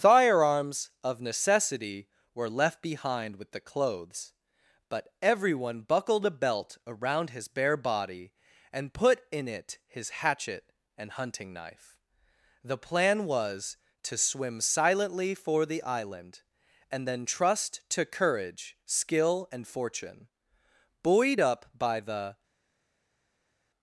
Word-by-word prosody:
Firearms, 150 - +7
of 130 -1 -3
necessity, 115 - +1 0.2
were 120 -1 -4
left 150 +8 +1
behind 130 -9 -4
with 105 +2 -16
the - - -8
clothes, 130 - -4 0.6
but - - -6
everyone 150 - +2
buckled 210 - +2
a 205 - +3
belt 130 - -2
around 145 +8 -2
his 120 -5 -10
bare 135 +5 +1
body, 95 -7 -4 0.4
and 135 0 -7
put 250 +3 +5
in 145 -4 -4
it 110 -3 -9
his - - -9 0.2
hatchet - - -1 0.3
and 105 -1 -11
hunting 115 -7 -8
knife. 85 -1 -16 0.6
The 135 +1 -5
plan 195 +4 +3
was 100 - -3 0.3
to - - -5
swim 125 -5 +1
silently 185 - +3
for 155 -3 +1
the 160 +1 -4
island 100 -8 -7 0.5
and 130 -1 -5
then 125 -1 -4
trust 185 - +1
to - - +1
courage, 475 -1 -2
skill 170 +3 +2
and 120 -4 -10
fortune. 120 -3 -7 0.7
Buoyed 235 +11 +5
up 120 - +2
by 120 -2 -1
the 100 -2 -7
135 Hz, 120 wpm, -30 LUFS, 110-175 Hz, 0.7 s, Firearms